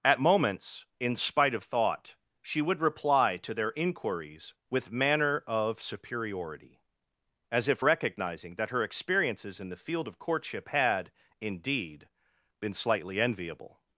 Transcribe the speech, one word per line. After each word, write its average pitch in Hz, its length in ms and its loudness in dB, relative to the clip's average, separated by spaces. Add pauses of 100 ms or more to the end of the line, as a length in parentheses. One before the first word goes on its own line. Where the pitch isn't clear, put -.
At 131 160 6
moments, 139 640 2 (140)
in 123 160 0
spite 139 380 2
of 107 100 -4
thought, 110 520 0 (260)
she - 200 -2
would 156 200 0
reply 139 560 4
to - 160 -8
their 107 180 0
inquiries 92 840 -4 (140)
with 127 220 -2
manner 143 540 2
of 110 340 0
superiority, 98 1000 -8 (720)
as 123 160 2
if 139 160 2
recognizing 92 760 0
that 107 160 -4
her 123 120 0
experiences 113 760 -2
in 95 120 -8
the 87 60 -8
field 165 300 -4
of 98 120 -12
courtship - 500 -4
had, 117 420 0 (300)
indeed, 92 680 -6 (540)
been 104 120 -2
slightly 95 480 0
enviable. 92 600 -4 (160)